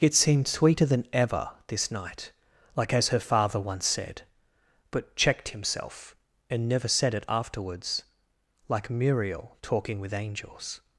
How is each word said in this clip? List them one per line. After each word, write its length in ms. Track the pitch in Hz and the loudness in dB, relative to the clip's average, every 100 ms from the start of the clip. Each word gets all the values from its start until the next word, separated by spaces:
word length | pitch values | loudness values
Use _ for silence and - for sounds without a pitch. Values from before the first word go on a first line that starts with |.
It 140 | 151 | 4
seemed 320 | - - 147 135 | 4 6 4 2
sweeter 400 | - 160 165 151 | 4 4 6 4
than 180 | 127 - | 4 2
ever 380 | 127 123 78 - - - | 0 2 0 -4 -12 -8
this 240 | 104 - | -4 -4
night, 400 | 110 92 - - _ _ _ _ | -6 -8 -12 -16 _ _ _ _
like 160 | - 113 | -4 0
as 180 | 123 117 | 2 2
her 100 | 123 | 0
father 400 | - 113 104 107 | 2 2 2 0
once 260 | 98 95 | -4 -4
said, 380 | - - 92 - - _ _ _ _ _ _ | -2 -2 -6 -12 -18 _ _ _ _ _ _
but 220 | 127 - | -6 -4
checked 360 | - 151 127 - | 2 2 2 -6
himself, 680 | 107 101 - - - - _ _ _ _ | -8 -6 -6 -8 -14 -18 _ _ _ _
and 200 | 117 117 | -2 2
never 180 | 127 120 | 0 2
said 260 | - 135 | 2 2
it 120 | 107 - | 0 -2
afterwards 760 | 113 117 - 92 90 - - - _ _ _ _ _ - | -2 -2 -6 -6 -8 -6 -6 -8 _ _ _ _ _ -4
like 200 | 113 - | -2 -2
Muriel 680 | 120 131 131 101 85 - - | 0 2 2 0 -4 -10 -16
talking 380 | - 110 - 104 | -2 -2 0 -6
with 140 | 98 | -4
angels. 680 | 101 107 104 - - - - _ | -4 -4 -8 -10 -14 -14 -14 _